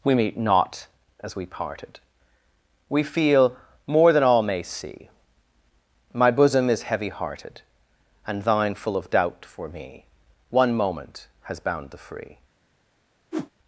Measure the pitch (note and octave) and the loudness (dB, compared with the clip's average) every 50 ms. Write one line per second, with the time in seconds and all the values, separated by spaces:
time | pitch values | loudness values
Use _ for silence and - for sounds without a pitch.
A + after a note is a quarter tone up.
0 | _ C#3 C3+ B2 A2 G2+ - - A2+ A2 G2 F#2 - - - - - _ _ _ | _ 2 2 2 0 -2 -4 -4 0 2 2 2 2 0 -6 -20 -20 _ _ _
1 | _ _ _ _ - G#2 - G2 F#2 F2+ - - F2 D2+ D2+ - - - - - | _ _ _ _ -16 -12 -10 -10 -10 -10 -10 -12 -10 -10 -10 -14 -16 -20 -20 -20
2 | _ _ _ _ _ _ _ _ _ _ _ _ _ _ _ _ _ _ C#3 D3 | _ _ _ _ _ _ _ _ _ _ _ _ _ _ _ _ _ _ -2 -2
3 | D3 D3 - E3 D#3 D3 C#3+ C3+ C3 B2 B2 - - _ _ _ _ - D3 D#3 | -2 -2 -2 0 2 4 6 6 6 4 2 -6 -20 _ _ _ _ -2 2 6
4 | E3 E3+ D3+ D3+ C3+ B2+ B2 A2+ G#2+ G#2 G2 F2+ E2+ - - - - C#2 - - | 6 6 6 6 4 4 4 4 2 0 -4 -4 -6 -10 -12 -12 -12 -14 -16 -18
5 | - - _ _ _ _ _ _ _ _ _ _ _ _ _ _ _ _ _ _ | -20 -20 _ _ _ _ _ _ _ _ _ _ _ _ _ _ _ _ _ _
6 | _ _ - A#2+ B2 B2 A#2+ C3+ C#3+ C#3+ C3+ C3+ B2+ B2+ A#2 G#2 - - A2+ G2 | _ _ 0 2 2 2 6 4 4 4 4 2 2 2 0 -2 -2 -6 -4 -4
7 | G#2+ F#2+ - - F#2 D2+ D2 - - G1+ - - _ _ _ _ _ _ _ _ | -4 -8 -8 -8 -8 -8 -8 -12 -16 -20 -20 -20 _ _ _ _ _ _ _ _
8 | _ _ _ _ _ - G#2 G2+ F#2+ A2+ A2 G#2+ G#2 G#2 G2 - - A2+ G2 F#2 | _ _ _ _ _ -8 -8 -4 0 0 0 2 0 -2 -4 -6 -6 -4 -4 -4
9 | F2 - - G2 F2 F2+ - _ - - - - F2 D#2 E2+ D#2+ C2+ - - - | -4 0 2 2 2 0 -4 _ -20 -20 -16 -14 -14 -12 -12 -14 -14 -16 -18 -20
10 | _ _ _ _ _ _ _ _ _ _ A#2+ B2+ B2+ B2 A#2 A2+ G#2 F#2+ E2+ D2+ | _ _ _ _ _ _ _ _ _ _ 2 2 2 2 2 0 0 -2 -2 -6
11 | C2+ - - - - _ _ _ _ - F#2 - _ F#2 E2+ D#2 C#2+ C2+ - - | -12 -16 -20 -20 -20 _ _ _ _ -12 -12 -6 _ -6 -6 -6 -10 -14 -18 -20
12 | - - - - - - - _ _ _ _ _ _ _ _ _ _ _ _ _ | -18 -16 -16 -16 -16 -18 -20 _ _ _ _ _ _ _ _ _ _ _ _ _
13 | _ _ _ _ _ _ - D#4 - _ _ _ _ | _ _ _ _ _ _ -10 -10 -10 _ _ _ _